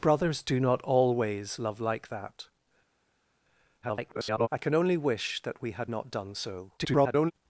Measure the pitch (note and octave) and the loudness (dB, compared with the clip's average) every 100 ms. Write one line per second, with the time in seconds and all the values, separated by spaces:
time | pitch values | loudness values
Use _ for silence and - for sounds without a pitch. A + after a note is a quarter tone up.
0 | D#3+ D3 E3+ D3 - B2+ C3 B2 - B2+ | 4 4 2 -2 0 2 4 2 4 4
1 | B2+ A#2+ G#2+ G2+ G2+ - A2+ G#2+ A2+ A2+ | 4 2 0 -2 -8 -6 -6 -2 -4 -4
2 | - A2 G2+ - - _ _ _ _ _ | -6 -10 -10 -14 -20 _ _ _ _ _
3 | _ _ _ _ _ _ _ _ B2 G#2+ | _ _ _ _ _ _ _ _ -6 -4
4 | - - - A2 A#2 C#3 D#3 D#3 F3+ F3 | -6 -6 -2 0 0 0 0 2 2 2
5 | C#3+ G#2+ - - - - A#2+ G#2 A#2 A2 | 0 0 -2 -6 -8 -8 -8 -6 -6 -6
6 | B2+ A#2 G2 G2+ A2 F#2+ F#2+ _ D3 C3+ | -6 -8 -6 -10 -8 -10 -14 _ 0 4
7 | C#3 C#3 D#3+ _ | 4 4 0 _